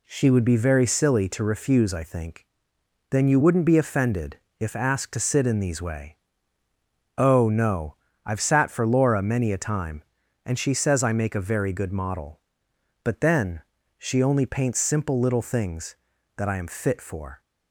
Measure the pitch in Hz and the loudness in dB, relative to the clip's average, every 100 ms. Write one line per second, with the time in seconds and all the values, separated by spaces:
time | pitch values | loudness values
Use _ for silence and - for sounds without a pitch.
0 | _ - 139 127 117 117 131 135 123 - | _ 0 4 4 4 2 4 4 2 2
1 | 151 120 95 - 107 104 - 127 107 87 | 2 2 0 -2 -2 -2 2 2 2 -2
2 | 80 87 82 - _ _ _ _ _ _ | -8 -8 -10 -12 _ _ _ _ _ _
3 | _ 135 139 135 160 180 165 160 - 143 | _ 0 4 6 4 4 4 4 2 -2
4 | 123 92 73 - _ _ 110 110 127 135 | 0 -2 -6 -12 _ _ -6 -2 -2 -2
5 | - - - 147 123 107 92 80 87 76 | -4 -6 0 2 2 0 -2 -4 -6 -8
6 | 73 _ _ _ _ _ _ _ _ _ | -12 _ _ _ _ _ _ _ _ _
7 | _ - 135 131 113 107 113 92 76 - | _ 0 4 4 4 2 0 -2 -6 -14
8 | _ _ - 107 - 151 - - 113 127 | _ _ -8 -6 0 2 2 -2 0 2
9 | 127 104 101 120 117 98 - 104 82 76 | 4 2 0 0 0 -2 -4 -4 -4 -10
10 | _ _ _ _ - 127 - 131 156 139 | _ _ _ _ -8 -4 -2 -2 0 2
11 | 117 113 113 104 95 110 98 95 95 98 | 2 0 -2 -4 -2 -2 -2 -4 -4 -4
12 | 92 87 73 78 _ _ _ _ _ _ | -4 -6 -10 -18 _ _ _ _ _ _
13 | - - 151 165 95 82 _ _ _ _ | -6 0 2 2 0 -6 _ _ _ _
14 | - 131 131 139 127 - 131 - - 151 | -4 0 2 2 0 -2 -2 -2 -2 -2
15 | 147 131 127 120 - 123 95 82 - - | -2 0 0 0 -2 -4 -4 -6 -12 -18
16 | _ _ _ - 101 95 87 - 143 - | _ _ _ -6 -4 -4 -6 -6 -4 -4
17 | - 82 71 67 _ _ _ | -8 -12 -12 -18 _ _ _